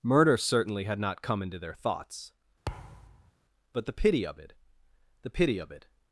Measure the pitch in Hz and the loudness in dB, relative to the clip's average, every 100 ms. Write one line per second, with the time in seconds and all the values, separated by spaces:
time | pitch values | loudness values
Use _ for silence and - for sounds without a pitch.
0 | 117 139 160 117 - 120 104 101 98 101 | 4 6 6 4 2 0 0 -4 -4 -2
1 | 101 92 - 104 92 90 82 80 120 92 | -4 -4 -4 -4 -4 -8 -12 -6 -4 -4
2 | - - - _ _ _ - - - - | -8 -16 -18 _ _ _ -10 -10 -16 -20
3 | - - _ _ _ _ _ 123 110 - | -20 -20 _ _ _ _ _ -6 -6 2
4 | 143 156 80 76 78 - _ _ _ _ | 4 4 -2 -10 -20 -20 _ _ _ _
5 | _ _ 131 - 165 98 78 73 - _ | _ _ -10 0 0 0 -6 -16 -20 _
6 | _ | _